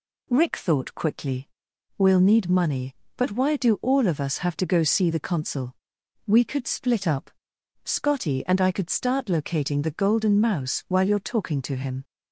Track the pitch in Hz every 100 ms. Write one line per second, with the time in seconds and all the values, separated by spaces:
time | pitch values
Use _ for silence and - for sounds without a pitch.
0 | _ _ _ 247 320 - - 143 123 -
1 | 160 - 139 127 - _ _ _ _ -
2 | 190 185 190 220 175 185 170 131 131 -
3 | - - 254 208 277 302 240 208 254 269
4 | 220 147 139 - 175 - 175 175 160 -
5 | 180 160 - 165 - 139 127 - _ _
6 | _ _ - 220 233 285 - - 254 240
7 | 170 139 - _ _ _ _ _ - -
8 | 294 285 160 131 - 185 185 185 170 -
9 | 247 269 254 165 - 160 143 143 156 -
10 | 196 220 214 202 226 170 131 - _ 185
11 | 190 202 - 226 - 143 - 131 131 131
12 | - _ _